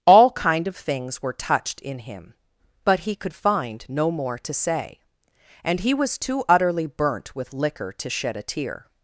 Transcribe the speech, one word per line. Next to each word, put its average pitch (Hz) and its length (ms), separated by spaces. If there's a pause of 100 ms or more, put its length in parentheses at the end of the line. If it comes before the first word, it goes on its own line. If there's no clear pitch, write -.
All 220 240
kind 165 360
of 185 80
things 131 460
were 131 120
touched - 480
in 135 180
him, 107 340 (500)
but 190 180
he 208 140
could - 180
find 135 540
no 151 240
more 131 280
to - 140
say - 480 (640)
and 175 180
he 240 120
was 277 240
too - 300
utterly 175 380
burnt 143 500
with 127 180
liquor 135 380
to - 180
shed 113 260
a 104 60
tear. 107 440 (180)